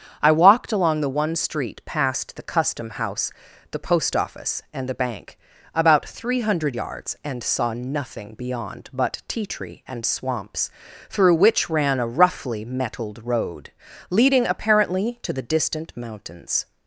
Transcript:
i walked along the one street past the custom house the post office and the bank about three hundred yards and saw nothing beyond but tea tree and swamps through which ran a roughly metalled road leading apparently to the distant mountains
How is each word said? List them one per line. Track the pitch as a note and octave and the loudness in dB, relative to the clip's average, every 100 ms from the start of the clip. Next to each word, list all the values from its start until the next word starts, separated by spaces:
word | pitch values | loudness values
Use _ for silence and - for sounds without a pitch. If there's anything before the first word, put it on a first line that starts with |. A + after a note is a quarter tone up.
| - - | -20 2
i | D#3 | 4
walked | D#3 F3+ B3 - | 8 8 8 2
along | G3+ E3+ D#3 | 2 2 2
the | C#3+ | 0
one | C3+ D3+ | 0 -2
street | D#3+ - D#3 B2 - | -2 -4 -4 -4 -8
past | - D#3+ C3+ B2+ - | -6 -2 0 -2 -8
the | - | -10
custom | - F3 D#3 - A2+ | -2 0 0 -4 -8
house | - A2 G2 - - - - _ | -4 -4 -4 -6 -10 -20 -20 _
the | D3 | -8
post | - F3 - | 0 2 2
office | A#2+ E2+ - - - _ | -2 -2 -6 -8 -8 _
and | C#3+ C3 | -6 -6
the | |
bank | B2 B2+ G2 - - _ _ - | -2 -2 -4 -12 -20 _ _ -6
about | D#3+ D#3+ D3+ - | 2 6 4 2
three | - A#3 B3+ | -8 -4 -2
hundred | G#3+ F3+ D3 | 0 0 0
yards | A#2 E2 B1 - - | -2 -6 -8 -10 -8
and | D3+ B2 | -6 -4
saw | - - A#2+ | -4 0 0
nothing | A#2 B2 D3 C#3 - G#2 | -2 -4 -4 -6 -10 -12
beyond | A2 B2 B2 G2+ F2 - | -8 -6 -4 -6 -10 -10
but | B2+ B2 - - | -2 -2 -2 -8
tea | A#3 G#3 | -6 -6
tree | - F#2 F2 - | -6 -10 -10 -10
and | B2 A2+ | -6 -4
swamps | - C3 A#2 G2+ - - - - - - | -4 -2 -4 -6 -8 -8 -10 -20 -20 -10
through | - F#3 | 4 6
which | E3 G#3 - - | 8 6 4 0
ran | D#3+ C#3+ C3 | 2 2 2
a | A#2 | 0
roughly | B2 F3 - C3 A2 | 4 4 4 -6 -4
metalled | A2+ B2+ B2 - G#2+ G#2+ | -4 -4 -4 -4 -8 -6
road | A#2 A#2+ F#2+ D#2+ C#2 _ - - - | -2 0 0 -6 -14 _ -20 -20 -2
leading | G3 C4 C4 A#3+ | 2 4 4 2
apparently | - A3 G#3+ - F#3 A3 A#3+ | -2 2 4 4 0 -2 -4
to | - | -4
the | C3 | -4
distant | B2 D#3 - D#3 D#3+ - | 0 0 0 -4 -8 -8
mountains | A#2 G#2+ - F2 C2 - - _ | -8 -10 -12 -16 -6 -6 -6 _